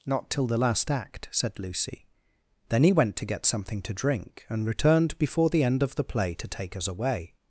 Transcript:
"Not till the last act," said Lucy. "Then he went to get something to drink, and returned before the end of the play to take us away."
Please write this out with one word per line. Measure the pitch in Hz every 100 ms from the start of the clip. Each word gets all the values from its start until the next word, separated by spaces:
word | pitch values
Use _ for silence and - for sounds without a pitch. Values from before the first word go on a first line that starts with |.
"Not | - 135 -
till | 143 127
the | 117
last | 123 110 -
act," | 139 - - -
said | - 117 -
Lucy. | 92 90 - - _ _ _ _ _ _ _
"Then | 117
he | 165
went | 175 113 -
to |
get | 104 104
something | - 113 95 104
to | -
drink, | 98 139 120 - - -
and | 113
returned | 110 113 151 160 160 -
before | 143 - 165
the | 165
end | 123 127
of | 135
the | -
play | 131 117 95
to | 85 -
take | - 95
us | 95 90
away." | 90 127 104 82 _ _